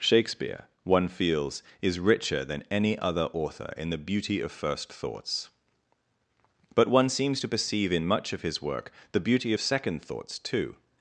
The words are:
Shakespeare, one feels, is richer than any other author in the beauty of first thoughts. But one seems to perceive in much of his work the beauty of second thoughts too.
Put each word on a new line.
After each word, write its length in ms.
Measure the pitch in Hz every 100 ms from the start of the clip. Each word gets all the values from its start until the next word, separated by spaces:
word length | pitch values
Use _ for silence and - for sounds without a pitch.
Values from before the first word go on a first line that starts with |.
Shakespeare, 640 | - 113 113 - 64 - - _
one 240 | 90 92 90
feels, 540 | - 87 78 71 - - -
is 200 | 98 87
richer 440 | 92 110 - 73
than 200 | 67 73 -
any 260 | 104 107 107
other 320 | 92 85 80
author 380 | 82 76 - - -
in 140 | 82
the 80 | 80
beauty 420 | 76 101 101 101
of 100 | -
first 400 | - 78 73 -
thoughts. 600 | - 65 53 - - - _ _ _ _ _ _ _ _ _ _ _ _
But 140 | - 113
one 200 | 127 131
seems 320 | - 139 131
to 100 | 113
perceive 420 | 110 - 104 98
in 160 | 87 82
much 240 | 107 -
of 100 | 95
his 200 | 85 76
work 320 | 73 65 - - -
the 80 | 101
beauty 340 | 87 123 120
of 80 | 107
second 440 | - 135 107 78
thoughts 340 | - 60 - -
too. 380 | - 120 65 - _ _